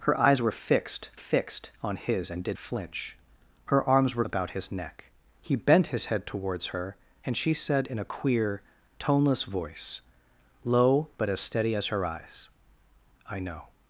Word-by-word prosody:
Her 145 - +2
eyes 140 -3 +6
were 115 -2 +2
fixed - - 0
fixed - - -2
on - - -3
his 90 0 -1
and 90 +1 -6
did - - -4
flinch; - - -7 0.5
her 140 0 +4
arms 130 -1 +4
were 120 -1 0
about 95 -4 -3
his 95 +1 -3
neck; 90 -5 -9 0.3
he - - -1
bent - - +5
his - - +3
head - - -3
towards 95 -3 -3
her, 95 +2 -6 0.3
and 125 - -2
she 160 - +2
said 140 -3 +3
in 120 -5 -6
a 100 - -5
queer, 110 -7 -1 0.4
toneless 140 -2 +3
voice, 85 -9 -2 0.6
low 130 +5 +4
but 110 -2 -1
as 95 - +1
steady 110 -1 +3
as 100 -1 +1
her 100 -4 -1
eyes, 80 -1 -8 0.8
"I 100 -2 -6
know. 90 -4 -9
105 Hz, 170 wpm, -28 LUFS, 95-130 Hz, 0.8 s, eyes